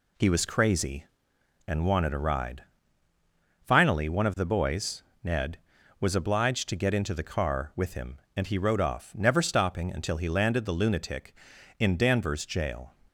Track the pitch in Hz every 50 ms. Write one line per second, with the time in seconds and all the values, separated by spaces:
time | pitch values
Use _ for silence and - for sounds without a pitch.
0 | _ _ _ _ 104 98 85 82 - - - - 113 110 98 80 - 67 67 71
1 | - _ _ _ _ _ _ _ _ _ _ _ _ - 80 78 82 92 98 92
2 | 82 76 69 69 73 78 73 67 62 60 67 67 - _ _ _ _ _ _ _
3 | _ _ _ _ _ _ _ _ _ _ _ _ _ - 127 147 175 156 92 76
4 | 76 78 82 95 107 107 92 95 92 85 110 101 76 67 73 95 - - - -
5 | _ _ _ _ - 87 85 73 67 78 85 - _ _ _ _ _ _ _ _
6 | 98 98 92 95 82 107 104 107 117 127 127 - - - 98 85 98 98 101 101
7 | 98 - - 80 - - - 110 95 78 69 67 67 - _ - 92 - - 73
8 | 62 62 65 - _ _ _ 98 95 92 104 92 90 107 113 101 90 71 60 -
9 | - - - - 98 117 135 170 165 - - 120 95 90 - 87 82 90 90 82
10 | 85 - 85 80 87 82 82 98 104 113 117 123 107 104 85 85 104 113 101 80
11 | - - - 65 _ - _ - - - - - - - - _ 117 98 90 85
12 | 120 127 127 120 98 80 73 71 - - - 92 78 69 58 60 64 - _ _
13 | - _